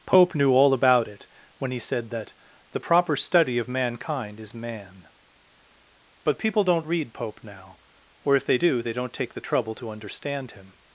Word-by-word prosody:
Pope 180 -1 +6
knew 140 -3 +4
all 135 +1 +6
about 125 -2 +5
it 105 -1 -15 0.3
when 130 -1 -4
he 125 - -3
said 115 0 -1
that 115 -2 -7 0.4
'The - - -3
proper 175 +1 +3
study 155 -9 +3
of 120 - -3
mankind 125 -3 -3
is 110 0 -10
man.' 100 -6 -10 1.2
But - - +1
people 215 -2 +1
don't 170 -3 +2
read 160 -7 -2
Pope 110 0 -8
now, 95 -2 -16 0.5
or 140 -1 +4
if 135 - 0
they - - +3
do 125 -5 +2
they 115 -1 -4
don't 125 0 -5
take 130 -3 -4
the - - -8
trouble 110 -3 -1
to 115 -3 -8
understand 125 +5 -6
him." 95 -2 -19
125 Hz, 185 wpm, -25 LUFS, 110-140 Hz, 1.2 s, Pope